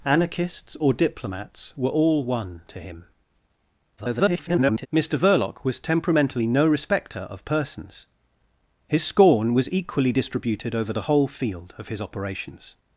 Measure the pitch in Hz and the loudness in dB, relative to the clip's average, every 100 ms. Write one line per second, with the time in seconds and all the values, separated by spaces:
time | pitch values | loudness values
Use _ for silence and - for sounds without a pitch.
0 | 139 151 170 - 175 - - - 147 120 | 4 2 2 -2 -6 -6 -16 0 0 2
1 | 165 - 107 92 104 - - - 127 151 | 0 0 -8 -8 -10 -12 -12 -4 0 2
2 | 160 156 123 123 92 85 - 92 90 85 | 2 2 0 -4 -4 -12 -16 -14 -14 -14
3 | 87 _ _ _ _ _ _ _ _ _ | -18 _ _ _ _ _ _ _ _ _
4 | 113 117 196 175 - 170 135 - - 160 | -4 0 0 0 0 2 2 0 0 -2
5 | - 135 185 175 98 - 135 - - 165 | 0 2 4 4 0 -4 -4 -4 -2 0
6 | 170 156 139 123 113 131 156 147 - 202 | 2 2 2 0 2 4 4 2 0 -2
7 | - 101 95 98 - 151 139 - 87 - | -2 -10 -10 -12 -4 -2 -2 -10 -14 -18
8 | - _ _ _ _ _ _ _ _ 151 | -20 _ _ _ _ _ _ _ _ -2
9 | - - 190 117 113 120 127 185 175 - | 0 6 8 8 4 2 2 -2 -2 0
10 | 127 120 - 117 120 104 120 113 110 104 | 2 2 -2 -4 -2 -2 -2 -4 -2 -4
11 | 95 147 135 - 120 90 87 - 104 101 | 2 2 2 -2 -4 -4 -12 -16 -10 -8
12 | 104 107 98 95 - - - - _ | -6 -6 -6 -6 -10 -14 -18 -18 _